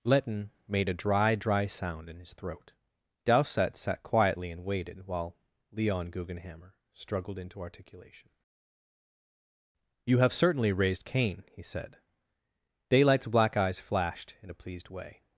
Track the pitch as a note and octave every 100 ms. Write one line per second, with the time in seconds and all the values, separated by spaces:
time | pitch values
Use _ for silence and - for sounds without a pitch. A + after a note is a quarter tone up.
0 | A2+ - - G#2+ G#2 _ - G2+ F#2+ F2+
1 | G#2 G2+ G#2+ A2 G#2+ G2+ G2+ - F2+ D#2+
2 | E2 F2 F2 - F#2 - - _ _ _
3 | _ _ - A#2+ C#3+ - F#2 - - F#2
4 | - A2+ G2 F2 F2 E2+ F2+ G2 E2 E2+
5 | F#2 F2 E2+ _ _ _ _ G#2 A2 F#2
6 | F2 F2+ F2 F2 F2 D#2+ F2+ _ _ -
7 | - G2 F#2 F#2+ F2+ G2+ F2+ - - F#2
8 | - - _ _ _ _ _ _ _ _
9 | _ _ _ _ _ _ _ _ _ _
10 | - B2 B2+ - F3 D3 A2 F#2+ F#2+ F#2
11 | - C3 A#2 F2+ - - - - - -
12 | _ _ _ _ _ _ _ _ _ B2+
13 | C#3+ C3+ A#2 A2+ A2 G#2 F#2+ F#2 - G2
14 | E2+ - - - F#2+ F#2 - F2+ - F#2
15 | F2 - _